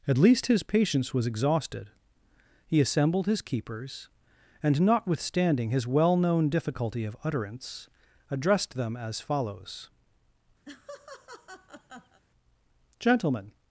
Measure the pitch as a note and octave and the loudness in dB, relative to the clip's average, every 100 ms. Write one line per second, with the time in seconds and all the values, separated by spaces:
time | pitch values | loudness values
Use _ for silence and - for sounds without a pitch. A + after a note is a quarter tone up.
0 | - B2+ G3 B3 - A3+ - A3 G#3+ C#3 | 2 6 6 6 4 0 2 0 2 0
1 | B2+ B2+ A#2 A2 C#3 D#3+ - A2 G2+ _ | 0 -2 -2 -2 0 0 -4 -12 -14 _
2 | _ _ _ _ _ _ _ D#3 C3 - | _ _ _ _ _ _ _ 2 2 2
3 | D3+ F#3 F3+ G#3+ - A#2 - A2 C3+ - | 2 2 0 -2 -2 -6 -6 -12 -12 -16
4 | - _ _ _ _ _ D3+ C#3+ F#3+ A3+ | -18 _ _ _ _ _ 0 4 4 4
5 | F#3 D#3+ - F3+ F3+ C3+ A2+ C3 A#2 C#3 | 2 -4 -2 0 2 0 0 -2 0 2
6 | E3+ F3+ F3 E3+ D3+ D#3+ - B2+ A2+ A#2 | 4 4 2 2 2 0 -4 -4 -6 -4
7 | G#2+ G#2+ D#3 D3+ G2+ A#2+ - - - _ | -8 -6 -6 -4 -6 -10 -14 -16 -18 _
8 | _ _ _ C#3 D#3 G3+ - B2 A2+ A#2+ | _ _ _ -4 0 0 0 -6 -6 -6
9 | A2+ A2 - D3 A2+ F#2+ F#2 - - _ | -8 -10 -4 -4 -4 -8 -14 -16 -18 _
10 | _ _ _ _ _ _ - - - C#5+ | _ _ _ _ _ _ -20 -20 -20 -20
11 | - C5+ - A#4+ - F#4+ _ D4 _ B3+ | -20 -20 -20 -20 -20 -20 _ -20 _ -20
12 | _ _ _ _ _ _ _ _ _ _ | _ _ _ _ _ _ _ _ _ _
13 | A#3 B3 D#3+ A#2+ G2+ _ _ | 2 2 2 -2 -6 _ _